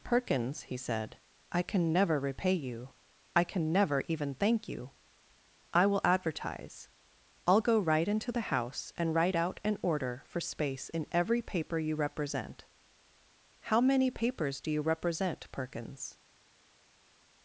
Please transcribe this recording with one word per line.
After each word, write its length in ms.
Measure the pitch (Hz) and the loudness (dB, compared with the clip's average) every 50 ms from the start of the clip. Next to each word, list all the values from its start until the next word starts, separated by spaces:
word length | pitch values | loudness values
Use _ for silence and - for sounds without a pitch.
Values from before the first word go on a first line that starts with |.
| _ | _
"Perkins," 600 | - 233 254 254 - 165 127 117 123 147 - - | 2 0 0 2 2 0 0 0 -2 -4 -6 -8
he 140 | - 127 | -8 -8
said, 420 | 123 - - 117 110 110 - - - _ _ _ _ _ _ | -6 -2 -2 -2 -2 -2 -4 -8 -18 _ _ _ _ _ _
"I 100 | - 175 | -2 -2
can 320 | 180 - - 190 170 160 160 | -2 0 0 2 2 4 4
never 260 | 180 196 170 160 143 | 4 4 4 2 0
repay 340 | 135 139 131 - - 185 190 | 0 -2 -4 0 0 0 0
you. 400 | 175 139 127 120 113 123 127 - _ _ _ _ _ _ _ _ | 0 -2 -4 -6 -6 -10 -12 -16 _ _ _ _ _ _ _ _
I 80 | 175 175 | 2 2
can 280 | - - 185 160 156 | 2 0 -2 0 2
never 320 | 160 190 208 147 147 139 - | 2 2 2 2 2 -2 0
even 260 | - 165 151 147 143 135 | -2 -4 -4 -2 -6 -2
thank 320 | - 196 214 240 220 - | 0 2 2 2 0 -2
you. 240 | - 123 120 120 135 _ _ _ _ _ _ _ _ _ _ _ _ _ _ _ _ - | -6 -8 -8 -10 -12 _ _ _ _ _ _ _ _ _ _ _ _ _ _ _ _ 2
I 120 | 175 185 | 2 4
will 160 | 202 196 196 - | 4 2 2 2
advertise. 840 | 175 180 185 - 165 147 - - - - - - - - - - - _ _ _ _ _ _ _ _ _ _ _ | 2 2 2 0 -4 -4 -4 -6 -6 -6 -6 -10 -12 -14 -18 -20 -20 _ _ _ _ _ _ _ _ _ _ _
I'll 140 | - 190 226 | 4 4 4
go 180 | 220 240 226 220 | 6 4 2 2
right 280 | 180 160 156 156 165 | 4 4 2 4 4
into 240 | 202 208 214 - - | 2 0 0 -2 -2
the 180 | 220 240 214 - | -4 -4 -2 0
house 420 | 147 127 117 123 - - - - - | 0 -2 -2 -2 -6 -10 -10 -10 -4
and 160 | - 170 165 156 | -2 0 2 2
write 220 | 165 165 185 185 | 2 2 2 2
out 240 | 165 165 180 - - - | 0 0 0 -4 -2 -2
an 140 | 214 214 - | -2 -2 0
order 420 | - 185 156 147 135 123 123 131 - | 0 0 0 0 0 -2 -4 -6 -10
for 160 | - - 170 | -6 -6 -6
space 480 | - - - - 156 139 135 131 - - | -6 -6 -4 -2 -2 -2 -2 -6 -8 -6
in 180 | - 165 156 - | -4 -4 -4 0
every 300 | - 175 175 202 233 240 | 0 0 2 2 0 0
paper 380 | 226 - - 175 156 _ 170 165 | 0 -2 -2 -4 -2 _ -2 -2
you 160 | 160 156 156 | 0 0 0
represent. 720 | 151 151 143 - - 147 139 - 127 - - 135 - - _ _ _ _ _ _ _ _ _ _ _ _ _ _ _ _ _ _ _ - | 0 -2 -2 -2 -4 -4 -2 -2 -4 -4 -6 -10 -14 -18 _ _ _ _ _ _ _ _ _ _ _ _ _ _ _ _ _ _ _ -4
How 140 | - 214 233 | 0 2 4
many 300 | 254 262 269 262 262 254 | 4 4 4 4 4 2
papers 500 | 247 - 226 240 254 - 160 139 139 - | 2 0 -2 -2 0 0 -2 -2 -2 -2
do 120 | - 156 | -2 0
you 100 | 151 151 | 0 2
represent, 680 | 143 160 160 - - 175 165 - 190 180 139 - - - | 2 2 0 2 0 -2 0 0 -2 -2 -2 -4 -10 -10
Perkins?" 680 | - - 127 123 - 120 117 120 131 - - - - _ _ _ _ _ _ _ _ _ _ _ _ _ _ _ _ _ _ _ _ _ _ _ _ _ | -6 -6 -6 -6 -6 -8 -8 -8 -10 -10 -12 -12 -12 _ _ _ _ _ _ _ _ _ _ _ _ _ _ _ _ _ _ _ _ _ _ _ _ _